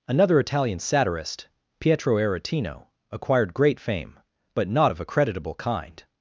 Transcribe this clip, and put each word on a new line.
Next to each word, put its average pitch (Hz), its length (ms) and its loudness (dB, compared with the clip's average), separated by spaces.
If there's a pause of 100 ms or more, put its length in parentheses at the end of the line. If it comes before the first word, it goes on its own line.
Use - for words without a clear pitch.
Another 165 320 4
Italian 127 400 -2
satirist, 92 680 -2 (320)
Pietro 147 380 2
Aretino, 95 720 -2 (240)
acquired 110 420 0
great 139 260 2
fame, 78 400 -6 (340)
but 104 140 0
not 127 240 2
of 90 100 -4
a 82 60 -6
creditable 90 520 -2
kind. 85 480 -6 (180)